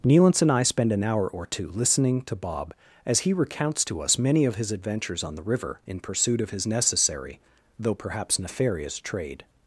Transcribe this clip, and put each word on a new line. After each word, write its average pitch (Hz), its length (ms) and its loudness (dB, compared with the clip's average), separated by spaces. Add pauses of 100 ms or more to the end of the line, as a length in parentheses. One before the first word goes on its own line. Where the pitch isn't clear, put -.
Nealance 175 380 8
and 160 100 6
I 127 120 2
spend 117 280 2
an 101 120 0
hour 107 240 0
or 87 180 -8
two 85 240 -8
listening 127 540 2
to 117 120 -8
Bob 82 380 -8 (320)
as 120 140 2
he 190 140 0
recounts 156 520 0
to 87 160 -6
us - 160 2
many 139 280 4
of 117 100 0
his 107 160 -4
adventures 101 520 -6
on 76 120 -8
the 80 80 -10
river 92 440 -4
in 92 140 -8
pursuit 113 400 -2
of 107 120 -4
his 98 140 -6
necessary, 71 720 0 (420)
though 110 160 0
perhaps 98 420 -4
nefarious 90 600 -2
trade. 73 440 -8 (220)